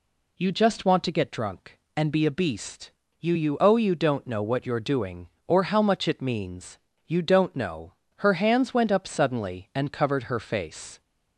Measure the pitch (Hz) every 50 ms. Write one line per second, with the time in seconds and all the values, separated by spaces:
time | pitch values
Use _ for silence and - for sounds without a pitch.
0 | _ _ _ _ _ _ _ _ 175 196 175 - 214 226 - - - 190 185 180
1 | - 185 151 165 139 - - - 113 101 90 - _ - - _ _ _ _ 151
2 | 156 151 143 156 156 151 135 - 185 156 113 98 - - - _ - - _ _
3 | _ _ _ _ - 165 175 170 151 151 143 - 175 202 226 233 226 196 175 147
4 | 170 156 143 127 - 131 117 104 104 107 123 123 - 123 120 117 104 - 143 127
5 | 101 92 90 87 90 - _ _ _ - 165 185 185 160 190 214 214 208 190 -
6 | - 180 147 _ 131 127 120 107 98 90 90 90 - - - _ _ _ _ _
7 | _ _ 151 180 170 - 185 190 185 - _ 139 113 87 80 80 82 85 _ _
8 | _ _ _ _ - 202 190 160 208 220 233 254 269 - - 247 233 208 202 185
9 | - - - - 147 127 127 120 104 92 90 90 92 _ _ 135 139 143 - -
10 | 156 135 139 135 117 - 127 110 - - 120 101 85 76 - - - - - _
11 | _ _ _ _ _ _ _